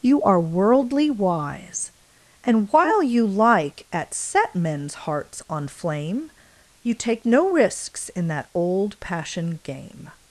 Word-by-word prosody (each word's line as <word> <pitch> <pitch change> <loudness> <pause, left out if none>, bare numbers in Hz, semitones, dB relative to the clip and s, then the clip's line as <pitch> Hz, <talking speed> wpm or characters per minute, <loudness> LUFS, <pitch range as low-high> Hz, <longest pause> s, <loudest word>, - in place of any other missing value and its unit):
You 275 +3 +4
are 185 -3 +5
worldly 245 - +3
wise, 175 - -3 0.5
And 220 -4 +2
while 355 +5 +5
you 240 -4 +3
like 205 -7 +3
at - - -5
set 405 - +1
men's 150 -4 -3
hearts 150 -2 -7
on 150 -3 -5
flame, 170 - -6 0.5
You 235 -1 -1
take 230 0 -3
no 285 +11 +5
risks 345 - 0
in 175 -2 -4
that 150 -4 -5
old 185 +4 -1
passion 170 -1 -6
game. 140 -2 -14
195 Hz, 135 wpm, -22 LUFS, 165-245 Hz, 0.5 s, are